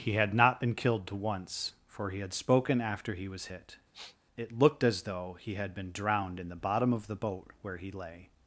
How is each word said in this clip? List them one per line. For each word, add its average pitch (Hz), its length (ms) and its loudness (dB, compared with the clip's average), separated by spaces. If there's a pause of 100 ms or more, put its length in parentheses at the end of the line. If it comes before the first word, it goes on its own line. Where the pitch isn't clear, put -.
He 107 100 0
had 104 200 4
not 120 260 8
been 120 140 2
killed 110 340 0
to 101 60 -6
once, 98 600 -6 (120)
for 101 220 -6
he 95 120 -6
had 95 120 -6
spoken 127 480 4
after 110 320 -4
he 95 160 -6
was 92 200 -10
hit; 87 320 -16 (600)
it 113 200 -8
looked 147 260 6
as 107 180 4
though 90 360 -6
he 104 180 -8
had 98 180 -4
been 92 180 -8
drowned 98 480 -2
in 87 80 -8
the 87 80 -10
bottom 113 380 2
of 104 140 -4
the 107 80 -6
boat 95 380 -6 (100)
where 92 160 -8
he 95 120 -10
lay. 90 400 -14 (160)